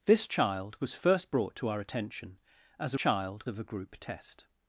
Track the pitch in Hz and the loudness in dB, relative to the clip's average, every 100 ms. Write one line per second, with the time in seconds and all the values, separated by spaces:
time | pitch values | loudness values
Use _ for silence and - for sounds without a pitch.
0 | - 220 - - 113 95 98 - 131 - | 6 6 6 0 2 0 -8 -6 -6 2
1 | 175 185 - 135 95 - 117 104 101 123 | 4 4 2 0 0 -2 -2 -2 -4 -4
2 | 104 - 92 95 _ _ _ - 143 135 | -6 -8 -14 -16 _ _ _ -8 -4 0
3 | 147 101 95 107 - 107 107 104 92 - | 2 2 -2 -6 -8 -8 -6 -8 -8 -12
4 | - - - - _ _ | -12 -12 -12 -20 _ _